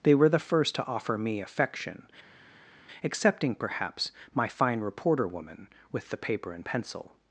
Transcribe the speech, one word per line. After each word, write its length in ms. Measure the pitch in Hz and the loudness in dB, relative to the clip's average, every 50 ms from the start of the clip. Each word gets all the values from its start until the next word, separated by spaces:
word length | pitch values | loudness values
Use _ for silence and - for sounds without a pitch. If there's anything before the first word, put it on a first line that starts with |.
| - | 8
They 120 | 151 147 | 6 8
were 140 | 139 151 156 | 8 8 6
the 100 | 160 160 | 6 2
first 340 | - - 175 160 139 - - | 0 2 2 2 2 2 -2
to 100 | - - | -4 -4
offer 280 | - 123 110 - - 113 | -2 -4 -4 -2 -2 -2
me 260 | 107 107 113 110 104 | -2 -2 -2 -4 -4
affection, 640 | 95 - - - 143 - - - - - 87 - - - - - - - - - - - - - - - - - - - - - | -6 -6 0 0 0 0 0 -10 -10 -10 -12 -14 -18 -20 -20 -20 -20 -20 -20 -20 -20 -20 -20 -20 -20 -20 -20 -20 -20 -20 -14 -6
excepting 520 | - 156 - - - 214 196 - - 131 104 | -6 -4 -4 4 4 4 4 4 -2 -2 0
perhaps 560 | - 117 101 - - 101 90 - - - - _ - - - _ | -2 -4 -4 -2 -4 -4 -4 -4 -6 -8 -8 _ -16 -20 -4 _
my 140 | 123 117 107 | 0 0 0
fine 320 | - - 135 127 120 113 | 2 2 2 2 2 0
reporter 460 | 107 104 - - - 170 156 135 113 | -2 -4 -6 -2 2 2 2 2 2
woman 420 | 87 90 85 80 78 82 - 98 - - - - _ | -2 -4 -8 -10 -12 -14 -18 -18 -20 -20 -20 -14 _
with 200 | - 120 - - | -6 -6 -4 -6
the 80 | - - | -8 -6
paper 340 | - - 113 98 - 92 | -4 -4 -4 -4 -4 -8
and 140 | 85 85 85 | -10 -8 -8
pencil. 500 | - - 123 104 - - 82 - - - _ _ _ | -4 -4 -4 -4 -6 -12 -12 -14 -14 -20 _ _ _